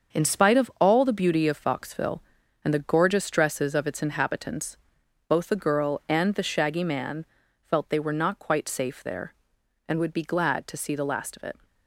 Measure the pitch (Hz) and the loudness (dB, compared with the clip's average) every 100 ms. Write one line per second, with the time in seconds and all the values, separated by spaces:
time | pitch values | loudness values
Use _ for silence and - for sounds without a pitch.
0 | _ - 151 - 196 247 247 - 180 233 | _ -2 -2 4 6 6 2 2 6 6
1 | 269 202 180 160 156 147 - 127 - - | 4 2 2 4 2 0 -2 -2 -6 -4
2 | - 170 _ _ _ _ 151 147 143 160 | -4 -4 _ _ _ _ -2 -2 2 4
3 | 185 196 - - 151 - 143 151 147 - | 4 2 0 2 2 0 -2 0 -2 -4
4 | 151 143 139 - - 151 - - _ _ | -6 -2 -4 -4 -6 -8 -10 -14 _ _
5 | _ _ _ 160 - 208 156 147 147 147 | _ _ _ 0 0 -2 0 0 0 -4
6 | - 156 190 202 190 - 151 160 175 139 | -2 0 0 -2 -4 -2 -2 -2 -4 -4
7 | 147 147 - _ _ _ _ 156 - 156 | -6 -10 -12 _ _ _ _ -2 0 -2
8 | 151 151 165 202 - 156 - - 127 - | -2 -2 -2 -4 -2 -2 -2 -6 -6 -6
9 | - 90 - _ _ _ _ _ - 160 | -10 -10 -10 _ _ _ _ _ -6 -2
10 | 165 165 156 170 160 135 - 151 - 143 | -2 -4 -4 0 0 -2 -6 -10 -6 -4
11 | 143 120 - - - - _ _ | -4 -4 -8 -12 -14 -14 _ _